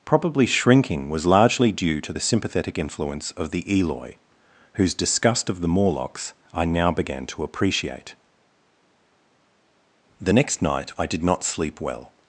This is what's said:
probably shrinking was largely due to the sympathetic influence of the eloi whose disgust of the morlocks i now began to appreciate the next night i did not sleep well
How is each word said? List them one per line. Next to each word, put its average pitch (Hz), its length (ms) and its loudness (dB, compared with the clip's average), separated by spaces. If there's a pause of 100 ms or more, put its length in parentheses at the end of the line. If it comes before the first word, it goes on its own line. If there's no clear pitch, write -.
probably 147 400 2
shrinking 101 640 4
was 78 160 -4
largely 107 460 6
due 80 300 -2
to - 120 -12
the 82 100 -8
sympathetic 95 580 -2
influence 73 540 -6
of 80 200 -8
the 85 160 -4
eloi 78 500 -2 (560)
whose 92 220 0
disgust - 540 0
of 90 120 -6
the 85 60 -2
morlocks 85 680 0 (200)
i 85 120 0
now 85 260 2
began 73 360 -6
to - 160 -8
appreciate - 720 -4 (2000)
the 92 140 2
next 120 300 2
night 69 360 -2
i 85 100 -2
did 80 160 -4
not 87 200 0
sleep - 380 -6
well 65 340 -8 (140)